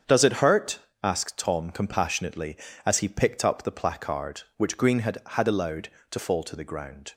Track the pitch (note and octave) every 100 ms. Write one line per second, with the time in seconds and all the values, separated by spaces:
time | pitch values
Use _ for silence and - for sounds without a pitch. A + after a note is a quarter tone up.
0 | - C3 C3+ A#2 C#3+ G3+ - - _ _
1 | G2 F2+ - - - E2+ E2+ - G2+ -
2 | E2 - F2 D#2+ D#2 D#2 - - - -
3 | G2+ - B2 - G#2 - - - F2 -
4 | - C#2+ C#2+ D2 - _ G#2 - B2+ B2
5 | A2 G2+ - - A2+ G2+ E2+ D#2 - _
6 | _ - - E2+ D#2+ D#2 D2+ D#2 C#2 C2+
7 | C#2